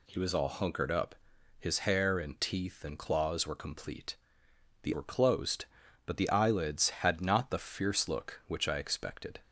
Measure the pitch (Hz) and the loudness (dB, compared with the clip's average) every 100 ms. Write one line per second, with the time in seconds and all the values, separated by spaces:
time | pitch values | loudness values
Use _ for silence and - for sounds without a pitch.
0 | - 92 92 87 69 - 92 - 71 85 | -6 -2 0 2 0 0 -2 0 0 0
1 | - - - - - - 90 - - 95 | 0 -8 -20 -20 -20 -6 -2 0 2 2
2 | 98 95 76 - - 95 92 - 76 73 | 2 2 -2 -4 -4 -2 -4 -6 -10 -10
3 | - 80 78 82 78 76 80 71 - - | 0 2 2 0 -4 -6 -8 -8 -8 -8
4 | - - _ _ - - - _ - 76 | -10 -12 _ _ -20 -20 -20 _ -4 -4
5 | - - 127 - - - - - - - | -4 4 4 4 -2 -6 -8 -16 -20 -12
6 | - 90 95 101 110 104 78 73 - - | -6 -2 2 4 4 4 0 0 0 4
7 | 90 80 90 107 131 90 - - 98 98 | 2 2 2 2 2 -4 -4 0 2 2
8 | - 71 - - - 80 - 73 - - | 0 -2 -4 -16 -6 -2 0 0 -2 -4
9 | - - - - - | -4 -8 -12 -12 -18